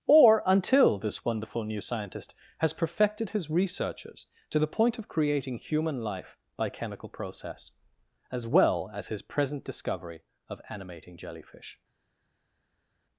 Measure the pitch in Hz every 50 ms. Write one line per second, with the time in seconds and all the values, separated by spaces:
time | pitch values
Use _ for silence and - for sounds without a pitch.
0 | _ - 294 311 277 220 220 214 - 185 190 196 - - 254 285 254 151 107 101
1 | 113 104 - - _ 120 113 110 104 - - 120 107 107 110 104 - - 120 110
2 | 104 95 - 107 - - - _ - _ _ _ - 156 - - 170 156 - -
3 | 214 208 208 - 226 - - 208 160 147 156 175 196 185 - - - 92 - -
4 | - - - - - _ _ _ _ _ - 156 151 151 - - 226 240 - -
5 | 208 _ - 160 151 147 147 143 123 131 123 110 - - 151 151 160 160 143 127
6 | 113 110 98 92 - - - _ _ _ _ - 110 104 - - 120 107 104 -
7 | - 104 - - 107 95 95 - - 87 78 - - - _ _ _ _ _ _
8 | _ _ _ _ _ _ 131 123 113 113 127 185 170 113 92 87 90 107 107 101
9 | 95 - 110 98 - _ - - 143 131 147 139 _ - 127 - - 120 98 90
10 | 92 85 85 82 _ _ _ _ _ _ 107 - - - 110 101 95 90 87 82
11 | - 90 87 87 92 87 82 82 76 - - - - - - _ _ _ _ _
12 | _ _ _ _ _ _ _ _ _ _ _ _ _ _ _ _ _ _ _ _
13 | _ _ _